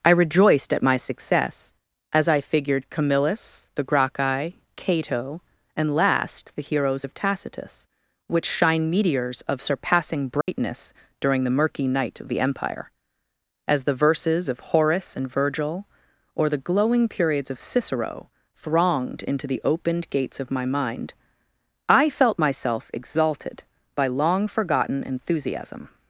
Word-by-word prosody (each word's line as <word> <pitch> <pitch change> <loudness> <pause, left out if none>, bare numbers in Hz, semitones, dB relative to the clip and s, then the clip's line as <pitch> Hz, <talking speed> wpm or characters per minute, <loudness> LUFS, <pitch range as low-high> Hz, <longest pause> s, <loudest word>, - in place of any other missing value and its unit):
I 170 - +7
rejoiced 175 -2 +6
at - - 0
my 130 -1 +4
success, - - -2 0.4
as 155 +1 +4
I 150 -2 +5
figured 140 -2 -1
Camillus, 145 +6 -1
the 145 - -1
Gracchi, 135 +3 0 0.2
Cato, 160 -4 -2 0.3
and 155 -1 0
last 160 - +1
the 150 - -6
heroes 140 -1 -1
of 135 0 -9
Tacitus, 195 -1 -5 0.4
which 170 -1 +1
shine 160 0 +2
meteors 140 - 0
of 135 - -4
surpassing 150 0 0
brightness 120 - -4 0.3
during 135 -1 +1
the 125 - 0
murky 140 0 +1
night 130 -1 -2
of - - -12
the - - -2
empire; 135 +1 -3 0.7
as 145 -3 +2
the 140 - +1
verses 160 +3 +2
of 125 - -7
Horace 160 +3 +2
and 130 -1 -5
Virgil, 150 +7 -2 0.5
or 155 -1 +1
the 150 -2 -1
glowing 220 - +2
periods 155 - -1
of 130 - -6
Cicero 245 - -3 0.3
thronged 165 -4 0
into 140 +1 -3
the 135 -2 -3
opened 170 +1 0
gates 135 -1 -3
of 135 - -6
my 130 -1 -2
mind, 130 -3 -3 0.7
I 305 +2 +7
felt 260 -7 +3
myself 135 -7 -1
exalted 155 +4 -2 0.3
by 140 -2 +1
long 165 +10 +1
forgotten 195 -9 0
enthusiasm. 140 +4 -5
150 Hz, 140 wpm, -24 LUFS, 135-170 Hz, 0.7 s, I